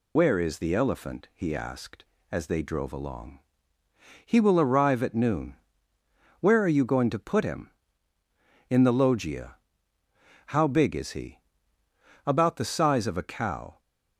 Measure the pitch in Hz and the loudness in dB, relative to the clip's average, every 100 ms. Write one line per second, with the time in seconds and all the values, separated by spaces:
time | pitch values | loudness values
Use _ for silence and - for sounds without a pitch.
0 | _ - - 95 85 - 85 92 131 82 | _ 2 4 4 0 -2 -2 0 0 -2
1 | 69 64 - _ 87 69 60 64 - - | -8 -12 -16 _ -6 -4 -8 -12 -18 -20
2 | _ _ _ 92 78 82 73 78 67 69 | _ _ _ -8 -4 -4 -4 -6 -6 -8
3 | 69 62 58 71 _ _ _ _ _ _ | -10 -12 -16 -20 _ _ _ _ _ _
4 | - - _ 233 208 180 135 135 143 123 | -20 -20 _ 2 4 4 4 4 2 2
5 | 127 113 120 85 65 - _ _ _ _ | -2 0 0 0 -6 -14 _ _ _ _
6 | _ _ _ _ 185 226 190 143 120 131 | _ _ _ _ 2 4 4 2 2 2
7 | 120 110 - 208 131 67 - _ _ _ | 0 -2 -2 -2 -2 -8 -14 _ _ _
8 | _ _ _ _ _ _ _ 127 127 120 | _ _ _ _ _ _ _ 4 4 4
9 | 131 120 82 65 62 - _ _ _ _ | 2 2 -2 -8 -12 -20 _ _ _ _
10 | _ _ _ _ - 147 156 135 123 71 | _ _ _ _ -6 0 2 2 2 0
11 | 67 73 62 - _ _ _ _ _ _ | -8 -10 -12 -16 _ _ _ _ _ _
12 | _ _ - 139 165 - 120 - 156 135 | _ _ -4 0 0 -2 -6 0 2 2
13 | 98 87 - - 110 62 57 _ _ _ | 0 -6 -8 -6 -6 -6 -12 _ _ _
14 | _ | _